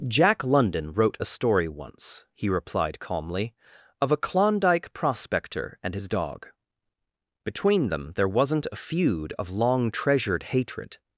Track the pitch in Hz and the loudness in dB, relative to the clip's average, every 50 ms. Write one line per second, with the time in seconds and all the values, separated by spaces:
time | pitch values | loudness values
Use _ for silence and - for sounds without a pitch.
0 | 139 127 110 131 165 202 220 - 139 127 135 143 127 98 78 82 76 78 80 104 | -2 0 4 4 4 4 4 0 0 2 4 4 4 4 0 -2 -4 -2 2 2
1 | 110 110 - - - - - - - 120 107 92 85 80 76 73 71 58 - - | 2 2 2 -2 -6 -6 -4 0 0 2 2 2 2 0 -6 -10 -14 -14 -12 -10
2 | - - - - - _ _ - - 98 95 87 - - - 98 80 78 - - | -10 -10 -10 -10 -14 _ _ -4 -2 0 0 0 -2 -2 -2 -2 -2 -2 -4 -10
3 | - - 92 80 78 82 85 95 107 117 _ _ _ - - - - _ _ _ | -6 -4 -4 -4 -4 -4 -4 -4 -4 -6 _ _ _ -20 -20 -20 -20 _ _ _
4 | - 131 151 147 - - - 185 202 214 214 202 196 180 175 170 - - _ - | 2 2 2 0 0 0 2 2 4 4 2 2 4 4 2 2 0 -8 _ -2
5 | - 147 120 - - - 101 85 - - - 85 62 - - _ - 95 87 98 | -2 -2 -2 -2 -4 -2 -2 -2 -2 -4 -6 -6 -6 -6 -10 _ -6 -4 -4 -4
6 | 98 92 110 95 82 73 62 - - - _ _ _ _ _ _ _ _ _ _ | -4 -2 -2 -2 0 -2 -6 -10 -14 -20 _ _ _ _ _ _ _ _ _ _
7 | _ _ _ _ _ _ _ _ _ - - - - 202 208 190 143 95 80 71 | _ _ _ _ _ _ _ _ _ -6 -6 0 2 2 4 4 2 0 -2 -4
8 | 69 76 90 - 98 98 95 117 139 139 156 151 - - - - - - 160 175 | -4 -6 0 0 0 2 2 2 2 2 0 -2 -2 -4 -8 -8 -8 -4 -2 2
9 | 185 139 92 80 76 76 - - - 87 92 104 113 123 127 127 123 113 - - | 2 2 2 0 -4 -6 -6 -6 -6 -4 0 0 2 2 4 2 2 0 -2 0
10 | - 143 143 135 - 107 90 80 - - - 131 123 - - - - - - _ | 2 2 2 2 2 0 -2 -2 -2 -2 -2 -2 -2 -2 -8 -12 -12 -12 -16 _
11 | _ _ _ | _ _ _